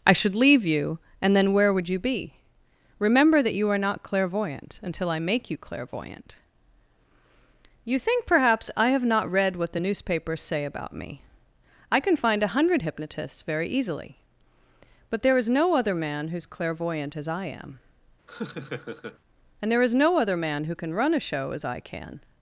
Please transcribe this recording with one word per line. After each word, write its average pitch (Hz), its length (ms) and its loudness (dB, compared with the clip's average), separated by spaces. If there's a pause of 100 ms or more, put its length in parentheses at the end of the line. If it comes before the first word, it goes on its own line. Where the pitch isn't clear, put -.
I 196 80 8
should 190 220 2
leave 262 300 6
you, 156 320 0 (240)
and 196 140 4
then 196 180 4
where 202 180 4
would 180 180 -2
you 185 100 -2
be? 240 340 -4 (640)
Remember 277 460 6
that 226 100 2
you 208 160 0
are 202 80 2
not 196 260 -2
clairvoyant 190 760 -4
until 180 280 -4
I 160 100 -2
make 190 300 -2
you 151 80 -4
clairvoyant."" - 800 -12 (1500)
You 240 140 0
think, 466 260 0
perhaps, 254 500 2
I 226 140 2
have 262 140 2
not 220 280 0
read 190 240 2
what 170 180 -4
the 175 60 -2
newspapers 170 640 -2
say 147 220 -4
about - 300 -8
me? - 280 -12 (680)
I 254 80 4
can 339 160 2
find 214 260 2
a 190 120 0
hundred 302 280 2
hypnotists - 600 -8
very 160 260 -4
easily. 233 480 -4 (960)
But 226 120 -4
there 262 160 6
is 226 120 0
no 311 260 4
other 214 180 0
man 151 360 -4
who's 170 160 -6
clairvoyant 165 720 -4
as 147 120 -6
I 180 180 -4
am."" 135 340 -12 (1800)
And 220 100 0
there 240 100 2
is 240 120 2
no 311 240 4
other 202 180 0
man 156 280 -2
who 165 120 -4
can 165 180 -8
run 277 200 0
a 269 60 0
show 139 300 -6
as 147 140 -8
I 123 160 -6
can. - 420 -14 (180)